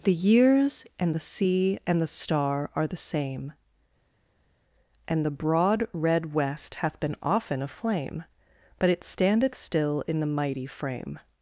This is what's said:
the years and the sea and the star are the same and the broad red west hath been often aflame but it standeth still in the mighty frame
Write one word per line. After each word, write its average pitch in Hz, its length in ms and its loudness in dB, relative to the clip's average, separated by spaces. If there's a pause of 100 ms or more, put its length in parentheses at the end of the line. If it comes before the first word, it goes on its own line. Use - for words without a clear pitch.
the 190 100 4
years 254 680 4 (140)
and 170 160 0
the 160 60 -2
sea 185 680 0
and 170 160 2
the 160 60 0
star 143 680 -2
are 156 120 0
the 156 100 -6
same 135 560 -6 (1500)
and 160 160 0
the 147 140 -2
broad 175 560 2
red 165 400 0
west 147 420 -2
hath - 240 -4
been 147 220 -2
often 156 400 -2
aflame 165 640 -4 (560)
but 185 100 4
it 175 140 0
standeth 220 520 2
still 147 520 0
in 160 120 0
the 151 80 0
mighty 143 380 -2
frame 135 540 -8 (220)